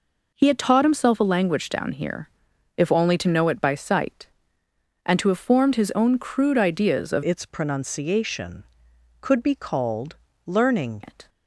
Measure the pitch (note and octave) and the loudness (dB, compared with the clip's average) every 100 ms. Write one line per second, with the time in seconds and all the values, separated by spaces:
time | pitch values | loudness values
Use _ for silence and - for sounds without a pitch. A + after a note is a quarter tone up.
0 | _ _ _ _ C#4 C4+ - B3+ D4+ D4+ | _ _ _ _ 2 4 2 4 4 4
1 | B3 A3+ G3+ F3+ F#3 D3 - - - C#3 | 2 2 2 2 0 -2 -4 -6 -6 -6
2 | - - D#3 _ _ _ _ - E3+ D#3 | -8 -8 -14 _ _ _ _ -2 2 4
3 | F3 F3 F#3 E3 E3 C#3 C#3+ C#3+ - F#3 | 2 2 2 2 0 0 -2 -2 -2 -2
4 | - _ - _ _ _ _ _ _ _ | -2 _ -20 _ _ _ _ _ _ _
5 | - F3+ G3+ F#3 - B3+ C#4 B3+ G3+ - | -2 0 0 -2 2 4 4 2 -2 0
6 | A#3 B3+ - - C#4 B3+ F#3+ E3 G#3 C3+ | 0 0 -4 -2 0 2 0 0 0 0
7 | - - D#3 F3 - - D3 C#3 C3 - | -2 -2 -2 -4 -8 -8 -4 -4 -6 -8
8 | D3 G#3 A3 - F2+ E2 - _ - _ | -2 -2 -2 -8 -10 -14 -20 _ -20 _
9 | _ _ - C4 C#4+ C#4 - C#3+ A#2+ A2 | _ _ 0 0 0 -4 -4 -2 -2 -4
10 | C#3+ - _ _ - F#3+ B3+ A3+ A#2+ G#2+ | -8 -16 _ _ -4 0 2 0 -2 -8
11 | - _ - _ | -14 _ -20 _